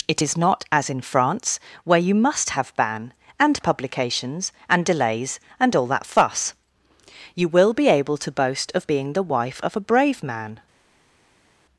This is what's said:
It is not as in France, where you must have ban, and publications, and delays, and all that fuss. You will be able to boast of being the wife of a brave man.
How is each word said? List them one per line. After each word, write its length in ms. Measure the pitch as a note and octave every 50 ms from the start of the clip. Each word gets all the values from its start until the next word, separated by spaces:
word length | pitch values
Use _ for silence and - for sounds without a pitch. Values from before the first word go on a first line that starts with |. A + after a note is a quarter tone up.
| -
It 160 | - D#3 -
is 160 | D#3 C#3 -
not 280 | E3+ E3+ F#3 - - - _
as 180 | D#3 D3 C#3 -
in 120 | C3+ C3
France, 580 | - - - C3+ B2+ C3+ F3 A#3 - - - - - - - - _
where 140 | E3 F3 E3+
you 160 | F3 F#3 G3+
must 360 | G#3+ A3+ C#4+ D4+ - - -
have 240 | - C#3 B2+ - _
ban, 360 | - B2 A2 A2 A2 A2 C3 _ _ _ - _ -
and 220 | G3 G3+ F#3 -
publications, 880 | - E3+ D3+ - - C3 - - B2+ B2 - - - B2+ C#3+ F3 F#3+ - _ _ - -
and 160 | F3 F3+ E3+
delays, 540 | F#3+ F3+ D3+ B2+ A2+ A2 A2+ B2+ C3 - - _ _ - _
and 160 | B3+ B3+ G#3
all 120 | D#3 B2
that 200 | A#2+ C3+ - -
fuss. 480 | - - A3 D#3 A2+ - - - - - _ _ _ _ _ _ _ _ _ _ - - - - - _
You 140 | F3 F3 E3
will 240 | D3+ F3+ F#3+ G#3+
be 160 | A#3 - D4 B3+
able 280 | E3+ C#3+ C3+ - D3 C#3+
to 120 | - D#3
boast 400 | - - C3+ B2+ C3 - - - -
of 140 | F3+ -
being 260 | - D3+ C#3 C3+ C#3 C#3+
the 100 | F#3+ G3
wife 380 | E3 C#3 A#2+ A#2 C3 - - -
of 140 | E3 -
a 40 | A3
brave 420 | G3 - A3+ B3+ C#4+ D4 B3+ - -
man. 380 | C#3 A#2 A2 A2 G#2+ A2 A2 _ _ _ _ _ _ _ _ _ _ _ _ _ _ _ _ _ _ _ _ _ _ _